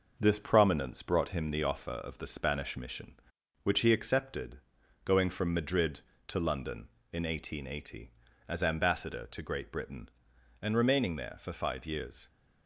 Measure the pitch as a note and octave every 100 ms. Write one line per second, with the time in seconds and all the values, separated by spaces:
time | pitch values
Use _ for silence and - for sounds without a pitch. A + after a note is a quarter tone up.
0 | _ _ G#2 G2+ - A2 G2+ D#2+ C2 -
1 | - F2 - F2 D#2 D2+ D2 - - A#1+
2 | - - C#2+ - D#2 C#2+ C#2+ - B1 -
3 | - - _ _ _ _ - G2+ A#2 A2
4 | - C3+ - D2 A#1 B1+ _ _ _ _
5 | - F#2+ F#2 - F2 E2+ D#2 F2+ E2 -
6 | - _ - F#2 E2 C#2+ C2+ A1+ A1+ _
7 | _ E2+ E2 D#2 - D2+ C2 D2 - A1
8 | A1+ - - _ - E2+ F2 D#2+ F2+ E2
9 | D#2+ B1+ A1 - D#2 C#2+ C#2 D2 - C2+
10 | G#1 _ _ _ _ _ G#2+ A2+ A#2+ C#3
11 | G#2 D2+ A#1 - - E2 D2 C2 D#2+ D2+
12 | C2 - - _ _ _